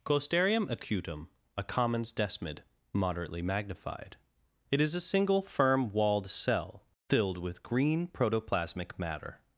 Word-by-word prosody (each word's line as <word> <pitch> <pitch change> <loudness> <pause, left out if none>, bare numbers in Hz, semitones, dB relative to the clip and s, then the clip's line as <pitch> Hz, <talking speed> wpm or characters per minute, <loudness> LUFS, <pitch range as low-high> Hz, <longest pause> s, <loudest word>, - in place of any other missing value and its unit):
Closterium 175 +9 +3
acutum, 85 -6 -4 0.3
a 100 - -3
commons 115 +1 0
Desmid, 105 -8 -3 0.3
moderately 85 -2 -2
magnified. 95 +1 -5 0.5
It 140 +1 +4
is 155 +2 +3
a 175 - -1
single 195 +1 +3
firm 130 - +3
walled 105 -1 +2
cell, 90 - -1 0.2
filled 95 -4 +3
with 90 0 -7
green 150 +8 +1
protoplasmic 110 - -1
matter. 80 -4 -6
110 Hz, 120 wpm, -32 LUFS, 90-145 Hz, 0.5 s, It